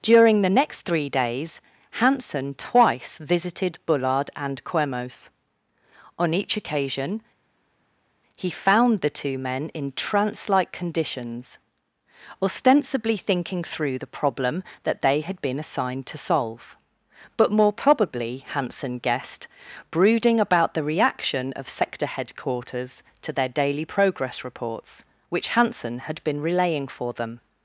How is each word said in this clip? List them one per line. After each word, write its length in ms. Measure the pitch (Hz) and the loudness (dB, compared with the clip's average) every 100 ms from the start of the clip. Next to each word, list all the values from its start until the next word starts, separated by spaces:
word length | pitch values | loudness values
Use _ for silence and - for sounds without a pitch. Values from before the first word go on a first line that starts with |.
During 400 | - 233 226 214 | 8 8 8 6
the 80 | 190 | 4
next 320 | 196 302 - | 4 2 -6
three 280 | - 165 143 | -2 -2 0
days, 520 | 135 120 123 160 - _ _ _ | 0 0 -2 -8 -12 _ _ _
Hansen 640 | - 247 269 - 143 139 | 2 2 2 -2 -4 -4
twice 640 | 139 - 240 208 123 - - | -8 2 6 6 4 -8 -12
visited 580 | 151 175 180 - 185 - | -2 -2 0 -4 -4 -4
Bullard 460 | - 147 131 135 139 | 0 0 2 0 -2
and 280 | - 139 135 | -6 -6 -6
Quemos. 680 | - 165 143 123 127 - - _ _ _ _ _ _ - - - | -2 -2 0 -2 -8 -12 -20 _ _ _ _ _ _ -20 -20 -2
On 160 | 175 | 0
each 240 | 170 - 214 | 0 -2 -6
occasion, 640 | - 147 135 139 139 214 _ _ _ _ _ _ _ _ _ _ _ _ | -2 -2 -2 -4 -4 -6 _ _ _ _ _ _ _ _ _ _ _ _
he 140 | 185 | -6
found 500 | - - 208 247 208 | 0 4 6 6 4
the 100 | 151 | 0
two 280 | - 143 131 | -2 -4 -4
men 320 | 131 131 156 | -4 -4 -4
in 240 | 160 139 | -4 -6
trance 560 | - - 208 208 - - | -4 0 2 2 -2 2
like 200 | 190 - | 2 2
conditions, 880 | - 175 165 151 - 120 117 - - _ _ _ _ _ _ - - | -4 -4 -2 -2 -6 -8 -10 -12 -18 _ _ _ _ _ _ -20 -4
ostensibly 760 | 190 - 254 285 - 247 226 214 | -4 2 6 6 4 -2 -2 -2
thinking 480 | - 180 175 185 | 0 -2 0 -6
through 360 | 165 - 147 131 | -6 -4 -2 -2
the 180 | - - | -8 -2
problem 480 | 143 123 127 165 - - | -2 2 -2 -2 -8 -6
that 180 | 165 - | -4 0
they 200 | 135 147 | 2 2
had 200 | 156 185 | -2 -6
been 200 | 131 135 | -4 -4
assigned 460 | 156 - 127 127 131 | -4 -4 -4 -4 -8
to 120 | 147 | -10
solve, 580 | - 160 113 113 - - _ _ _ _ - - | 0 0 0 -8 -18 -20 _ _ _ _ -14 0
but 160 | 220 | 2
more 200 | 214 208 | 6 4
probably, 680 | 208 269 294 - 123 117 131 | 4 2 4 2 -2 -6 -8
Hansen 600 | - 147 127 - 131 123 | -6 -4 -4 -6 -6 -2
guessed, 480 | 123 123 - - - - - - - | 0 0 -2 -12 -14 -18 -20 -20 -6
brooding 480 | 160 196 226 240 226 | 4 4 6 4 4
about 340 | 208 175 165 | 4 4 2
the 80 | 160 | 0
reaction 680 | 147 165 247 - - 135 131 | -2 2 0 0 -4 -2 -4
of 160 | - 135 | -8 -10
Sector 380 | - 165 - - | -6 -6 -4 -4
Headquarters 1000 | - 123 - 143 123 - 123 127 - _ _ | -4 -8 -6 -4 -4 -6 -8 -8 -12 _ _
to 100 | - | -6
their 180 | 139 131 | -2 -2
daily 360 | 135 143 143 | 0 0 -2
progress 580 | 160 - 196 180 127 - | -4 2 2 2 -6 -6
reports 640 | 131 - 120 113 - - _ _ _ | -10 -8 -8 -8 -10 -16 _ _ _
which 200 | 170 - | -4 0
Hansen 520 | 233 240 240 117 120 | 2 2 0 -8 -8
had 200 | - 156 | -8 -6
been 160 | - 147 | -4 -2
relaying 480 | 156 180 180 151 135 | -2 0 0 -2 -6
for 240 | - 123 | -6 -8
them. 260 | 120 113 120 _ _ | -6 -8 -8 _ _